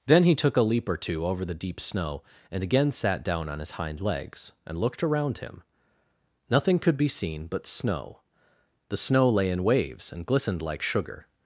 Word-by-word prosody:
Then 160 +5 +9
he 175 -1 +7
took 145 -2 +2
a 125 - +7
leap 115 -1 0
or 90 - 0
two 80 0 -4
over 95 +1 -2
the 90 - -5
deep 90 +2 -8
snow, 80 -8 -2 0.3
and 95 -1 -5
again 135 +9 +3
sat 100 -8 0
down 85 -4 -3
on 75 +1 -7
his 75 +3 -6
hind 80 -3 -7
legs, - - -5
and 80 +1 -8
looked 120 +7 -2
around 150 -5 0
him. - - -13 0.9
Nothing 175 +8 +4
could 165 -3 +3
be 145 +1 +3
seen 80 - -3
but - - -6
snow. - - -2 0.7
The - - -3
snow 130 -1 +5
lay 100 -5 +2
in 90 0 -2
waves - - +1
and 85 0 -10
glistened 130 -10 0
like 75 -2 -5
sugar. - - -2
95 Hz, 200 wpm, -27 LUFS, 85-135 Hz, 0.9 s, Then